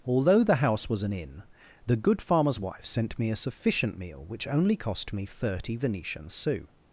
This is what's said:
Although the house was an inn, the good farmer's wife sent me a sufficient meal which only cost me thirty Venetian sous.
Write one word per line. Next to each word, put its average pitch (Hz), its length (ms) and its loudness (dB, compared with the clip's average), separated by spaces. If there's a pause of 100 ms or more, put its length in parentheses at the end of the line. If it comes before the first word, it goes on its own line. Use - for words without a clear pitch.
Although 139 400 6
the 208 120 4
house 117 340 2
was 104 140 0
an 101 100 -2
inn, 78 300 -10 (440)
the 120 100 4
good 196 240 2
farmer's 147 380 2
wife 92 260 -8
sent - 340 -2
me 113 120 0
a 107 60 -2
sufficient - 600 -2
meal 78 280 -12
which 107 220 -8
only 185 300 2
cost - 360 -4
me 98 120 -4
thirty 101 500 -4
Venetian 98 540 -4
sous. - 380 -4 (260)